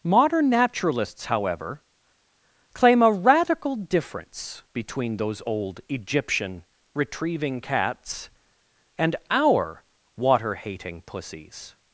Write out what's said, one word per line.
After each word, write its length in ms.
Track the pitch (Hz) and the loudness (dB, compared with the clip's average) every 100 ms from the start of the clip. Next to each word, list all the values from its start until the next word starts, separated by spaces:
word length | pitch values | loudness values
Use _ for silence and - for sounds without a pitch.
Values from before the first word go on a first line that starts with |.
Modern 460 | 170 202 302 320 285 | 4 4 6 4 4
naturalists, 760 | 240 247 - 175 120 104 - | 4 2 2 0 0 -2 -6
however, 580 | - 113 98 82 82 143 _ _ _ _ _ _ _ _ _ | -2 0 2 -2 -6 -10 _ _ _ _ _ _ _ _ _
claim 300 | - 247 240 | 4 6 8
a 80 | 226 | 6
radical 640 | 202 196 302 339 320 285 | 6 4 4 2 -2 -2
difference 880 | 254 185 175 - 98 82 - - - _ | -6 0 -2 -2 -12 -12 -16 -14 -16 _
between 440 | 117 107 135 120 107 | -10 -6 -4 -4 -2
those 260 | 107 104 | -4 -4
old 380 | - 107 98 92 _ | -4 -4 -4 -8 _
Egyptian 760 | 135 98 143 - - 95 92 _ _ _ | -8 -2 -2 0 -4 -4 -10 _ _ _
retrieving 680 | 147 143 - 165 165 143 127 | -6 -4 -4 -6 -4 -4 -6
cats 720 | 123 135 98 - - - - _ _ _ _ _ _ - | -2 0 0 -4 -12 -14 -14 _ _ _ _ _ _ -4
and 180 | 160 - _ | -2 -2 _
our 540 | 233 302 139 82 80 _ _ _ - | 0 2 2 -2 -10 _ _ _ -4
water 380 | 131 123 113 | 2 2 2
hating 480 | 95 104 95 92 85 | -6 -8 -10 -10 -12
pussies. 720 | - 98 - 80 78 - - _ _ | -12 -12 -12 -16 -16 -20 -20 _ _